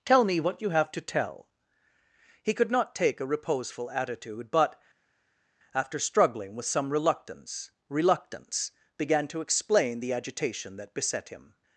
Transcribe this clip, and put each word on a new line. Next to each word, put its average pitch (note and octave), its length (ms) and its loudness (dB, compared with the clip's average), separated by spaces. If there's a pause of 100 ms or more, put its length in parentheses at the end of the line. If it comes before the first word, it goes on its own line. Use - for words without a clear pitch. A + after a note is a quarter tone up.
Tell B3+ 180 6
me F#3 160 2
what F3 220 -2
you G#3+ 100 -2
have D#3+ 200 2
to D#3+ 100 -6
tell.' G#2+ 460 -4 (960)
He G#3+ 100 0
could A3 180 2
not B3 240 0
take D#3 240 2
a C#3 60 -2
reposeful C3 680 -4
attitude, A#2+ 580 -6
but, D#3+ 300 4 (960)
after C3+ 240 -2
struggling A2+ 580 2
with A#2 100 -10
some C#3 240 -2
reluctance D3 840 -2 (160)
reluctance, - 800 -2 (280)
began D3+ 280 0
to E3 160 -8
explain D3 600 0
the B2 120 -4
agitation B2 640 -6
that G#2 160 -14
beset - 380 -6
him. D2 240 -18 (220)